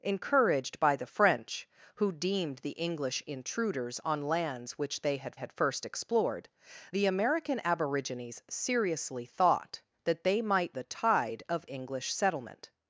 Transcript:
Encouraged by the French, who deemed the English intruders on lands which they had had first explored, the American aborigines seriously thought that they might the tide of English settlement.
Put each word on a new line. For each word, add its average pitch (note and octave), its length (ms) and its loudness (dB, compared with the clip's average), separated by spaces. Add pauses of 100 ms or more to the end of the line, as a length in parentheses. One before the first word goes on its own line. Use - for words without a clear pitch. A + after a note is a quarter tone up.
Encouraged G3 760 2
by D3 160 6
the B2+ 100 -6
French, - 640 2 (260)
who G3+ 160 2
deemed E3 480 -2
the C#3+ 120 -4
English D3+ 560 -4
intruders C3+ 760 -4
on D3+ 180 0
lands C#3+ 560 -2
which - 240 -4
they C#3+ 160 0
had C3+ 180 -10
had B2+ 180 -10
first C#3 340 -2
explored, C3 640 -2 (420)
the G3+ 140 0
American A#3+ 560 0
aborigines C#3 880 -2
seriously E3 760 -2
thought - 560 2 (240)
that E3 180 0
they G3+ 180 4
might G3 360 0
the B2+ 120 -6
tide C3 680 0
of E3 180 -2
English C3 460 -6
settlement. D#3 580 -2 (180)